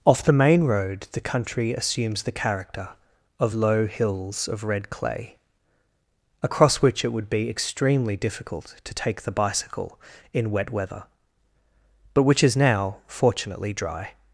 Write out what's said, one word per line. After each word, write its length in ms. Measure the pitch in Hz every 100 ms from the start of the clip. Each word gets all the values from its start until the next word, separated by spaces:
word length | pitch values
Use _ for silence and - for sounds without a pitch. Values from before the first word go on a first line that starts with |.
Off 200 | - 131
the 100 | -
main 300 | 143 139 170
road 440 | 151 101 95 98 -
the 100 | -
country 520 | - 127 113 - 113
assumes 500 | 120 - - 113 104
the 80 | -
character 580 | - 117 98 92 - 92 - _ _ _ _
of 160 | 117
low 320 | 110 110 110 110
hills 600 | - 113 95 95 101 -
of 160 | 104
red 240 | 107 101 98
clay, 480 | - 58 - - _ _ _ _ _ _ _ _ _ _ _
across 360 | - - 151 -
which 260 | 135 -
it 80 | 120
would 160 | 113 104
be 220 | 110 117
extremely 640 | 107 - - 135 139 117 98
difficult 600 | 110 - - 82 - -
to 100 | -
take 280 | - - 104
the 100 | -
bicycle 680 | 98 101 - - - 92 - - - _
in 180 | - 110
wet 200 | 104 104
weather, 340 | 107 95 107 - _ _ _ _ _ _ _ _ _ _
but 80 | -
which 200 | 139 143
is 140 | 139 123
now 400 | 139 104 98 98 _
fortunately 680 | - 127 - 104 90 104
dry. 400 | 101 85 80 98 _ _